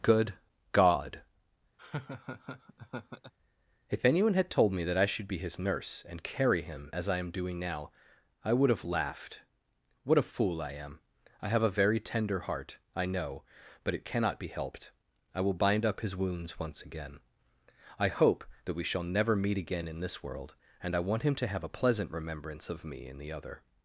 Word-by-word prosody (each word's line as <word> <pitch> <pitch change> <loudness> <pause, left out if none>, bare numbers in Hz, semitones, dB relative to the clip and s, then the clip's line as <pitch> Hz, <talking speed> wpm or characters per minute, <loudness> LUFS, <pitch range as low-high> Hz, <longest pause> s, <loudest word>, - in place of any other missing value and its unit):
Good 110 -2 +6 0.4
God! 90 -3 +5 2.7
if - - -3
anyone 195 - +7
had 185 -1 +2
told 105 - +5
me 90 -2 -1
that 90 +2 0
I 95 - +7
should 100 0 -2
be 95 - -2
his 85 0 -4
nurse 95 +1 -1
and - - -11
carry - - +2
him 70 +1 -11
as 90 +2 -4
I 95 -2 +2
am 90 -1 -4
doing 90 -1 -4
now, 85 -4 -5 0.5
I 110 +3 +3
would 135 0 +6
have 115 - +1
laughed. 85 -1 -3 0.6
What - - +5
a - - +8
fool 85 -3 -1
I 75 - -5
am! 75 +2 -11 0.4
I 105 - -3
have 115 0 +3
a 110 - +6
very 100 +2 +4
tender 105 -4 -1
heart, - - -6 0.2
I 90 - +1
know, 90 -7 -3 0.4
but - - +1
it - - -6
cannot - - +1
be - - -6
helped. - - -7 0.4
I 95 - -1
will 100 +1 +3
bind 100 +4 +4
up 110 - +1
his 100 -4 -3
wounds 90 -3 -3
once 80 -1 -6
again. - - -10 0.8
I - - +4
hope - - +5 0.2
that - - -4
we 85 - -3
shall 95 - 0
never 105 +5 +3
meet 100 0 +1
again 85 -2 -3
in 80 +1 -8
this 90 - -3
world - - -9 0.3
and 90 0 -2
I 85 - +3
want 105 +6 0
him 145 -2 +3
to 125 - -1
have 95 -3 -3
a - - -8
pleasant 120 -5 +3
remembrance 80 -2 -6
of - - -7
me 70 -3 -9
in 65 +1 -13
the 75 +2 -8
other." 75 - -10
95 Hz, 190 wpm, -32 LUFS, 85-105 Hz, 2.7 s, a